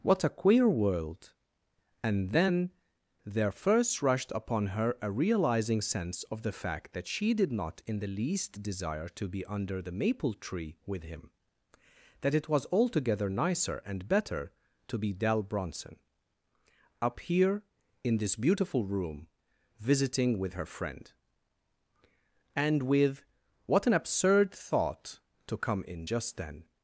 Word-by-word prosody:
What 190 0 +4
a - - +4
queer 235 +6 +6
world! 95 - 0 0.7
And 100 -4 0
then 180 +4 +3 0.5
there 105 0 0
first 235 - +3
rushed 130 -2 +2
upon 110 -1 -1
her 110 +5 -1
a 105 -1 -3
realizing 120 - +2
sense 100 -4 -2
of 110 0 -6
the 110 - -2
fact - - -7
that 90 - -7
she 215 - +1
did 200 -9 +2
not 90 -9 -5
in 110 -2 -4
the 100 - -5
least 105 - -3
desire 85 -6 -5
to 100 +3 -6
be 95 0 -6
under 100 -2 -4
the 90 -1 -8
maple 140 - 0
tree 85 -5 -9
with 95 -4 -5
him: 80 -1 -13 0.9
that 140 +1 +1
it 155 0 +1
was 145 -4 +2
altogether 145 - +2
nicer 170 - 0
and 95 -1 -7
better 200 - 0 0.4
to - - -3
be 105 -1 -2
Dell 110 +2 +1
Bronson, 95 -5 -6 1.0
up 120 +1 -1
here 185 +3 +3 0.4
in 120 -3 +2
this 105 -3 +1
beautiful 170 - +2
room, 85 -6 -4 0.5
visiting 130 -1 +2
with 95 -1 -3
her 90 - -5
friend, - - -9 1.4
and 150 +1 +3
with, 140 +1 +3 0.5
what 200 +1 +4
an 240 - +6
absurd 200 -1 +5
thought - - -3 0.3
to - - -5
come 95 -3 -2
in 85 -2 -11
just 115 +3 -3
then 80 -3 -9
110 Hz, 145 wpm, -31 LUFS, 95-155 Hz, 1.4 s, queer